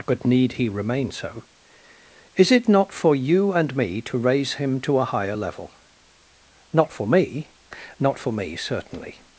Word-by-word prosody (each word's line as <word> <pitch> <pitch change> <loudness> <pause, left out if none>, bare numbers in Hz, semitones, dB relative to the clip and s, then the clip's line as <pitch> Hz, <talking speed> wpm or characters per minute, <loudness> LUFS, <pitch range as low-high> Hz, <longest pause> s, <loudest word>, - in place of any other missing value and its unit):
"But 130 -1 -2
need 125 0 +3
he 125 - -1
remain 115 +5 -3
so? - - -10 0.9
Is 185 +3 +6
it 245 -1 +5
not 195 -2 +5
for 160 -5 +3
you 175 +9 +2
and 155 -6 0
me 115 -6 -2
to 125 - -5
raise 125 +2 +1
him 135 -2 -3
to 140 0 +1
a 130 - +2
higher 100 -2 -3
level?" 105 0 -8 1.0
"Not - - +3
for - - -7
me - - +1 0.5
not 135 0 +1
for 130 -3 -5
me, 100 -4 -6
certainly. - - -8
130 Hz, 165 wpm, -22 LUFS, 120-150 Hz, 1.0 s, Is